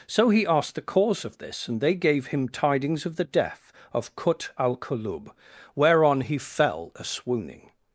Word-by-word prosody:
So 220 +3 +4
he 215 -1 +5
asked 155 -5 +1
the - - -5
cause 200 +2 +1
of - - -11
this - - -9
and 115 -2 -4
they 160 +5 +3
gave 150 -7 +2
him 135 -4 -2
tidings 140 +4 0
of 170 -2 -5
the 180 - 0
death 180 - -2 0.2
of - - -4
Kut 170 - -1
al 125 -1 0
Kulub, 115 -6 -7 0.4
whereon 150 -2 +6
he 145 +2 -2
fell 85 - -1
a - - -13
swooning. 125 -3 -5
145 Hz, 180 wpm, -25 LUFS, 125-170 Hz, 0.4 s, whereon